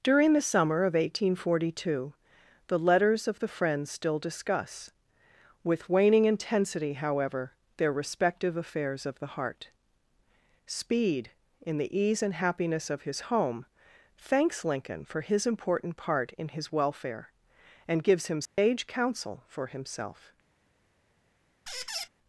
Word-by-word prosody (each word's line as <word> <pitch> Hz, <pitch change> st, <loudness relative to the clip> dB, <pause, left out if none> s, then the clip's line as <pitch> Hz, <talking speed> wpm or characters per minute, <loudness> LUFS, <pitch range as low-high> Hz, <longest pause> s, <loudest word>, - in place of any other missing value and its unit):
During 290 Hz, +4 st, +7 dB
the 295 Hz, -, +6 dB
summer 160 Hz, -, +3 dB
of 190 Hz, -3 st, +2 dB
eighteen 185 Hz, +4 st, +2 dB
forty 165 Hz, -1 st, -1 dB
two 145 Hz, -3 st, -2 dB, 0.5 s
the 180 Hz, -, +1 dB
letters 205 Hz, +6 st, +5 dB
of 215 Hz, -2 st, -1 dB
the 225 Hz, -, -2 dB
friends 150 Hz, -8 st, -1 dB
still 160 Hz, -2 st, -1 dB
discuss, 165 Hz, +1 st, -4 dB, 0.7 s
with 165 Hz, 0 st, -1 dB
waning 210 Hz, +4 st, +7 dB
intensity, 195 Hz, -7 st, +1 dB
however, 140 Hz, -2 st, -2 dB, 0.2 s
their 155 Hz, -3 st, +2 dB
respective 175 Hz, +4 st, 0 dB
affairs 145 Hz, -5 st, -4 dB
of 140 Hz, -2 st, -6 dB
the 145 Hz, -1 st, -10 dB
heart. -, -, -6 dB, 1.0 s
Speed, 185 Hz, -, -1 dB, 0.3 s
in 160 Hz, -2 st, -4 dB
the 150 Hz, -, -3 dB
ease 210 Hz, +2 st, +2 dB
and 200 Hz, -2 st, 0 dB
happiness 175 Hz, -2 st, -1 dB
of 145 Hz, -1 st, -4 dB
his 140 Hz, -2 st, -5 dB
home, 170 Hz, -, -1 dB, 0.5 s
thanks 285 Hz, -, +1 dB
Lincoln 140 Hz, -5 st, -4 dB
for 160 Hz, -, -5 dB
his 205 Hz, +5 st, +1 dB
important 180 Hz, -7 st, -1 dB
part 140 Hz, -8 st, -1 dB
in 160 Hz, -, -8 dB
his 155 Hz, +1 st, -8 dB
welfare, 140 Hz, -6 st, -2 dB, 0.6 s
and 165 Hz, -1 st, +1 dB
gives 185 Hz, -3 st, +5 dB
him 160 Hz, -3 st, -3 dB
sage 210 Hz, -, +2 dB
counsel 245 Hz, -1 st, -3 dB
for -, -, -7 dB
himself. -, -, -10 dB
170 Hz, 130 wpm, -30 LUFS, 150-205 Hz, 1.0 s, During